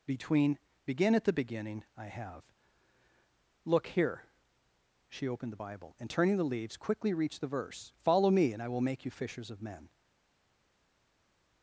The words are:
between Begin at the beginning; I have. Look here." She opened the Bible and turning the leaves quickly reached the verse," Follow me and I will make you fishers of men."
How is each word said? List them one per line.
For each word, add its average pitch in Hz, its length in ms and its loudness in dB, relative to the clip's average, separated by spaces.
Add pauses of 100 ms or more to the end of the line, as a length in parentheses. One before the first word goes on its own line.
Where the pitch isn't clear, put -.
between 143 540 2 (260)
Begin 170 280 2
at 220 120 2
the 196 80 4
beginning; 110 520 -4 (100)
I 110 120 -12
have. 95 440 -12 (1120)
Look 165 220 2
here." 143 360 0 (840)
She - 200 -6
opened 123 240 -6
the 104 60 -14
Bible 101 440 -12
and 120 100 -12
turning 190 280 2
the 180 60 0
leaves 120 340 -4
quickly 214 360 -2
reached 160 280 -2
the 147 60 -4
verse," 131 500 -6
Follow 190 340 4
me 170 220 6
and 117 100 -8
I 120 60 -6
will 123 120 -2
make 131 240 0
you 123 60 -4
fishers 120 400 -8
of 104 100 -12
men." 87 280 -10 (1700)